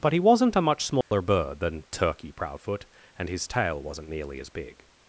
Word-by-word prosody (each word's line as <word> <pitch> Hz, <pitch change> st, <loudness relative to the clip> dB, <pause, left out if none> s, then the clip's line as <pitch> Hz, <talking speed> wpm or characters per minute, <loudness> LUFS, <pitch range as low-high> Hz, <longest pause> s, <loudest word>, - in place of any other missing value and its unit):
But 150 Hz, 0 st, +3 dB
he 170 Hz, -, +5 dB
wasn't 235 Hz, +3 st, +7 dB
a 190 Hz, -, +6 dB
much 150 Hz, -3 st, +2 dB
smaller 125 Hz, -7 st, +1 dB
bird 90 Hz, -7 st, +1 dB
than 80 Hz, -2 st, -3 dB
Turkey -, -, -1 dB
Proudfoot 100 Hz, 0 st, -7 dB, 0.3 s
and 85 Hz, -, -5 dB
his 90 Hz, -1 st, -3 dB
tail 80 Hz, -4 st, -1 dB
wasn't 80 Hz, +3 st, -11 dB
nearly 70 Hz, -4 st, -8 dB
as -, -, -13 dB
big. -, -, -12 dB
95 Hz, 200 wpm, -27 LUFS, -, 0.3 s, wasn't